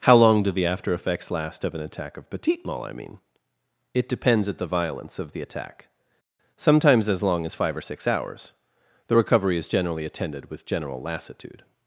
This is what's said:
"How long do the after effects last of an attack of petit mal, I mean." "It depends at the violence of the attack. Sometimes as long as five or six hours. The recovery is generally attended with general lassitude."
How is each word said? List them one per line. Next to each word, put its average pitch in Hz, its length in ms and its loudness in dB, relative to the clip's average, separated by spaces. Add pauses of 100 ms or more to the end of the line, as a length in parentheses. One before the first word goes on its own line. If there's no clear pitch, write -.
"How 127 140 8
long 110 260 8
do 98 100 2
the 90 140 0
after 90 280 -2
effects 87 360 -4
last 80 340 -4
of 80 120 -4
an 80 60 -4
attack 76 360 -10
of 71 120 -18
petit 311 360 -2
mal, 67 180 -6
I 53 80 -10
mean." 53 280 -12 (760)
"It 123 160 0
depends 113 400 2
at 95 80 -6
the 92 80 -4
violence 80 540 -4
of 76 120 -8
the 80 100 -8
attack. - 500 -10 (680)
Sometimes 143 540 4
as 92 120 0
long 87 240 0
as 82 80 -6
five 82 220 -2
or 78 60 -8
six - 260 -8
hours. 53 460 -6 (540)
The 117 100 4
recovery 98 420 4
is 80 100 -4
generally 85 380 -2
attended 73 440 -8
with 78 160 -12
general 69 360 -6
lassitude." - 640 -12 (240)